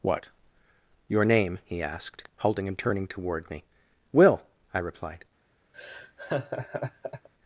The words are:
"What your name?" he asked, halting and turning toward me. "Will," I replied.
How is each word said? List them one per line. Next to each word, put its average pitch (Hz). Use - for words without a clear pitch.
"What -
your 104
name?" 104
he 87
asked, -
halting 104
and 98
turning 98
toward 87
me. 78
"Will," 151
I 92
replied. 85